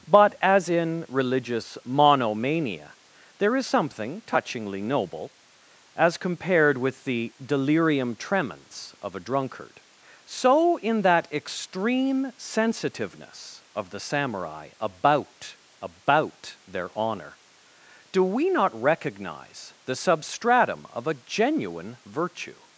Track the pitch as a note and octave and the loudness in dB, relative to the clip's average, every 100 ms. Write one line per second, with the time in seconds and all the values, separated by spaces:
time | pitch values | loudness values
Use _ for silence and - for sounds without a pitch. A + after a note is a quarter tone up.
0 | - G3+ G#3 - F#3 G3 F3 E3+ E3 E3 | 6 6 6 4 2 2 2 0 0 -4
1 | - C3 B2+ C3 A#2+ A#2 - - A#2+ C3+ | -4 -2 0 -2 -2 -6 -6 -14 -4 4
2 | D3 C#3 A#2 G#2+ B2+ D#3+ C3+ D#2+ D2 - | 6 6 2 0 -2 -2 -4 -6 -12 -20
3 | _ - - _ G3+ C4 A#3+ B3+ D#3 - | _ -20 -20 _ 0 0 2 0 0 -4
4 | G#2+ F#3+ - - - B2 G#2 G2 G#2+ C#3 | -8 -8 -2 -2 -2 -8 -6 -6 -2 -2
5 | F#2 D#2 F2 _ _ _ _ _ _ - | -2 -8 -12 _ _ _ _ _ _ 0
6 | E3+ E3 F#3 E3+ E3 F3 D3 C3 B2+ - | 0 2 -6 -6 0 4 4 4 -2 -4
7 | - A#2 A2+ _ C3 C#3+ C3+ D#3 D#3+ C#3+ | -6 -4 -6 _ -4 -2 2 2 2 0
8 | B2 A2 - G3 B2+ C#2+ - - - - | -2 -6 -4 -2 -2 -8 -18 -18 -18 -12
9 | G2+ F#2 F2 C3+ C3 - - - _ _ | -10 -10 -4 -4 -4 -10 -18 -20 _ _
10 | - - - - B3+ C#4+ E4+ E4 G#3 A3+ | -20 -20 -16 0 4 6 4 2 0 2
11 | F#3 E3+ - D3 - - - F#3 G#3+ B3+ | 4 4 2 -8 -6 -12 -10 -4 -2 0
12 | C4 C4+ C4+ - - - A3+ - C#3+ - | 0 0 -2 -8 -4 0 0 0 -4 -4
13 | G2 D2+ D2 - - - _ G#2+ F#2 G2 | -8 -8 -20 -20 -20 -20 _ -8 -8 -10
14 | - D3 C#3 G2+ E2+ D#2 D2 _ G#2+ F#2 | -4 -2 -2 -4 -8 -10 -16 _ -8 0
15 | C#3+ D3 - _ - - _ _ F#2+ E2 | 2 2 0 _ -18 -18 _ _ -14 -4
16 | - D3 C3 - - - - F#2 F2+ A2 | 2 2 2 -8 -20 -20 -10 -8 -6 -4
17 | A2+ G2+ D2 - _ _ _ _ - - | -4 -4 -10 -20 _ _ _ _ -20 -20
18 | _ F#3 F#3 A3 F4+ F4 F#3+ A2+ B2+ D#3+ | _ 0 2 2 0 2 0 2 0 0
19 | D3 G2+ F#2+ D2 B1 - - - - B2+ | -4 -8 -12 -12 -16 -20 -20 -14 -8 -2
20 | - D#3+ - - A#3 B3 F#3+ D#2 - - | 0 0 -2 -4 2 4 4 -2 -8 -6
21 | C3 C#3+ - - A#3+ D#4 G2+ E2+ F#2 B2 | -6 -6 -6 0 0 0 -4 -8 -10 -14
22 | G2+ A#2 F3 - - - _ | -10 -6 -6 -6 -16 -16 _